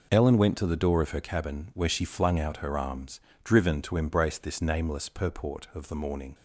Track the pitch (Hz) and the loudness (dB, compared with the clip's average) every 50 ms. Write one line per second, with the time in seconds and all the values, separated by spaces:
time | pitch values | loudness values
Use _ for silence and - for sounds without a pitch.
0 | _ _ 98 107 120 127 123 107 104 104 85 - 104 85 85 78 92 90 85 82 | _ _ 4 6 6 8 8 6 6 4 4 2 0 -2 0 2 2 4 4 2
1 | 78 - - 73 - - - 85 76 76 71 73 82 90 - 92 87 82 - - | 2 0 -2 -8 -6 -4 -6 -6 -4 -4 -8 -8 -10 -10 -4 -2 -2 -2 0 -2
2 | 92 - - - 90 87 87 82 76 76 76 - 82 71 71 71 67 67 67 67 | -4 -6 -2 0 2 2 2 2 0 -2 -6 -6 -6 -4 -4 -4 -4 -4 -6 -8
3 | 67 69 - - _ _ _ _ _ - 110 113 87 90 78 73 - - 92 82 | -10 -14 -16 -20 _ _ _ _ _ 4 4 6 6 4 0 0 -4 -4 -2 -2
4 | 78 76 85 85 80 78 - - - 95 - - 87 80 80 80 80 80 73 69 | -2 0 0 0 0 0 -2 -6 -10 -10 -6 -4 -2 -2 0 -2 -2 -4 -4 -6
5 | - - _ - 98 85 - - - 73 71 - - - - 78 73 - 82 73 | -8 -10 _ -4 -4 -4 -4 -6 -10 -8 -10 -10 -14 -14 -14 -14 -12 -10 -8 -8
6 | 76 71 71 69 67 67 71 _ | -6 -6 -8 -8 -10 -14 -16 _